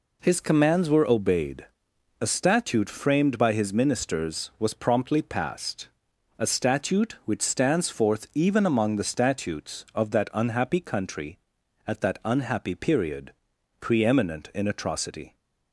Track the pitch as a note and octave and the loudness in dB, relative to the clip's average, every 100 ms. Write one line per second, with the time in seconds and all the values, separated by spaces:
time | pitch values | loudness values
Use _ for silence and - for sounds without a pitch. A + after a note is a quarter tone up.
0 | _ _ - F3 - D#3 D3+ F3 E3 D#3 | _ _ 2 2 2 4 4 2 4 4
1 | D3 A#2 G2 F2 C#2+ C2 - _ _ _ | 4 2 4 2 0 -8 -18 _ _ _
2 | _ _ A2 - F3+ A#3 - A2+ G2+ - | _ _ -4 2 2 2 2 0 0 -2
3 | C#3+ C#3+ D3 A#2 A#2 G#2+ G2+ G#2 C#3 A#2+ | 0 2 2 2 2 2 0 2 0 0
4 | - E2 D#2+ D#2 - _ A2 - - A#2+ | -2 -2 -2 -6 -12 _ -4 -2 0 0
5 | B2+ D3+ D3+ G2+ D2+ - - - - _ | 2 -2 -2 -4 -4 -6 -10 -12 -20 _
6 | _ _ _ - A2+ - B2+ C#3 - F#3+ | _ _ _ -6 -2 0 0 0 0 0
7 | A3 - - G#2 - - C3 E3 F3 - | 0 -4 -6 -4 -2 0 2 2 -2 0
8 | G#2+ G#2+ - D3 F3+ G#3 F#3+ B2+ G#2+ G#2 | 2 0 -4 0 2 2 2 2 2 0
9 | F#2+ - B2 C3+ - D#2 - - - - | -2 0 0 0 -6 -8 -10 -16 -8 -4
10 | G#2+ A2 G2+ G#2 A#2 A#2 C3 F3 - G#2+ | 0 0 0 -2 -2 -2 -2 -2 -2 -6
11 | F#2+ - D2+ - _ _ _ _ - G#2+ | -4 -8 -10 -14 _ _ _ _ -8 -2
12 | G2 - A2 C3 B2 A2+ - F2+ - D3 | -2 -2 -2 -2 0 -4 -4 -4 0 0
13 | E2 C#2 C2+ _ _ _ _ _ - A2+ | 0 -6 -12 _ _ _ _ _ 0 2
14 | A2 C3+ F#2 D#2+ - - G2+ - F#2+ D#2 | 4 2 0 -6 -10 -6 -4 -4 -6 -6
15 | - - D2 _ _ _ _ | -8 -10 -16 _ _ _ _